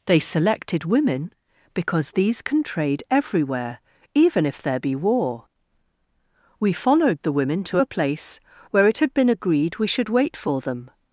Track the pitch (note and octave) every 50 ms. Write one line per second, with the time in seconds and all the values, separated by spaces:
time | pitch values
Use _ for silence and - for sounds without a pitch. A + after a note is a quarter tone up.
0 | _ - F3+ D#3 - - - E3 D#3+ G#3 A3 - - - - - - D#3+ G#3+ C#4
1 | D#4 A#3+ C3+ C3 D#3 G3+ _ _ _ _ _ _ _ _ _ F#3 E3+ - F3+ D#3+
2 | D3 - - F#3+ F#3+ G#3 A#3 - - - C#4 D#4 D4 - - F3 D3+ C#3+ C#3+ C#3+
3 | - _ - F#3+ - - - F3 D3 C3 C3 B2 B2 A#2+ A#2+ - _ _ _ _
4 | _ _ _ C#4+ D#4+ F4 - F#3+ D#3 C#3+ - - - D3 C3 B2+ - C#3 C3+ C3+
5 | D#3+ G3+ A#3+ B3 F3+ B2+ A#2 A#2 - _ _ _ _ _ _ _ _ _ _ _
6 | _ _ _ _ _ _ _ _ _ _ _ _ G#3+ G3+ E3+ - - C4 C#4+ D#4+
7 | E4 B3+ F#3 - - D#3+ C#3 C#3+ C3+ C3+ D#3 F#3+ F#3 - - F3+ F#3 _ - -
8 | D3+ C#3 D3 D3+ - - - - _ _ - - - _ - G3+ G3 G#3+ A3 -
9 | D#4 C4+ _ C#4+ B3+ B3 A#3 - - F#3 D#3+ C#3+ D3+ E3+ - - A3 G#3 - -
10 | A#3 G#3+ A3 B3 C#4 - - - - - C#3+ C3+ - C3+ B2+ B2 B2 B2 _ _
11 | _ _